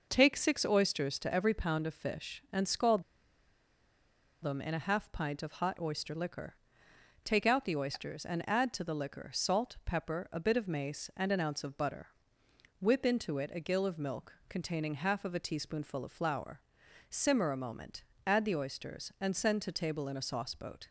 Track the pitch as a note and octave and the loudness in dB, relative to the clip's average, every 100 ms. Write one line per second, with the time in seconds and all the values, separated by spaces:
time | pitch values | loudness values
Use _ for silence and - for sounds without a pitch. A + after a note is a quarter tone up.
0 | _ - C#4 - - C#4+ - G3+ G3+ - | _ 6 6 8 0 2 4 6 4 2
1 | C#3 - - F#3 G#3+ G#3+ F3+ D#3 D#3+ - | -2 0 0 2 2 2 0 0 -2 -4
2 | C#3 D#3 - - _ F#3+ F#3+ - A#3 A3 | -6 -4 -8 -12 _ -2 0 2 4 4
3 | - _ _ _ _ _ _ _ _ _ | 2 _ _ _ _ _ _ _ _ _
4 | _ _ _ _ D3 C#3 D3+ D#3+ G3 G3+ | _ _ _ _ -2 -2 -2 -2 0 0
5 | - - D3+ D3 D3+ - F3+ - E3 D3+ | 0 -4 -2 -2 -8 -2 -2 0 -4 -4
6 | - D#3 F3 - - - _ _ - - | -6 -4 -4 -6 -12 -14 _ _ -20 -20
7 | - _ - G#3+ A3 C4 G3+ D3+ C#3 - | -20 _ 0 4 4 2 2 -2 -2 -4
8 | D3+ D#3 - E3+ - A3+ B3+ - E3+ D#3 | -8 -8 -4 -4 0 2 2 -2 -4 -2
9 | C#3 - - - - F#3+ B3 - - E3 | -4 -8 -8 -4 2 2 2 -6 -2 -2
10 | - D#3+ F#3+ E3 F#3 A#3 F#3+ D3+ C#3 D3+ | -2 -6 -4 -2 2 2 0 -2 -2 -6
11 | - - F#3+ F#3+ D#3 D3 C#3+ C#3 C#3+ C#3+ | -12 -4 0 2 0 -2 -8 -2 -2 -2
12 | - _ _ _ _ _ _ _ F#3+ C4 | -14 _ _ _ _ _ _ _ 4 4
13 | B3 A#3+ - C#3+ C#3 F3 D#3 F#3 G3 D#3+ | 4 2 0 -2 -2 -6 0 0 0 -2
14 | C#3+ B2 - - - - - E3 D#3 C#3 | -4 -4 -8 -20 -8 -6 -2 -2 -2 0
15 | F#3 G3+ F#3+ F3 - D3+ - D#3 D3 C3+ | 0 0 -2 -6 -4 -6 -4 -6 -4 -6
16 | A#2+ - E3 C3+ - - _ _ - - | -6 -2 -2 -2 -6 -12 _ _ -20 -20
17 | - - D4 C4 E3 C3+ B2 A2+ - - | -12 -2 2 4 2 0 -4 -8 -12 -14
18 | - _ - G#3 G#3+ E3 C#3 - C#3+ - | -18 _ 2 2 4 0 -2 -6 -10 -10
19 | - - F#3+ F#3 A3+ G#3 G3 - D#3+ D#3 | -12 -4 -2 2 2 2 -2 -2 -2 -2
20 | C#3 C3+ - B2 A#2+ - A2 A2+ - | -4 -4 -4 -4 -4 -8 -10 -10 -18